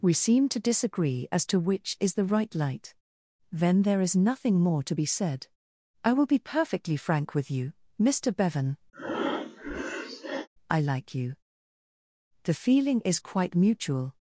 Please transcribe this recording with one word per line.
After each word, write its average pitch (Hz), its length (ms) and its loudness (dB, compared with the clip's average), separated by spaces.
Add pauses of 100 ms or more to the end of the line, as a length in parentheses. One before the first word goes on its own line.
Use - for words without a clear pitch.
"We 180 100 4
seem 254 360 4
to 247 100 -4
disagree 175 720 0
as 180 160 0
to 190 120 2
which 190 400 -2
is 196 160 0
the 202 100 0
right 214 300 -2
light." 143 400 -4 (560)
"Then 180 320 4
there 196 180 2
is 185 140 0
nothing 202 440 2
more 170 240 2
to 156 120 -2
be 151 120 0
said. - 420 -4 (580)
I 233 80 4
will 277 120 4
be 277 140 2
perfectly - 560 -2
frank 151 400 -2
with 143 160 -2
you, 135 220 -4 (240)
Mister 254 340 2
Bevan. 147 460 0 (1900)
I 160 100 0
like 139 360 -4
you..." 127 200 -6 (1080)
"The 170 100 0
feeling 269 480 2
is 180 160 0
quite 180 380 -2
mutual." 160 600 2 (180)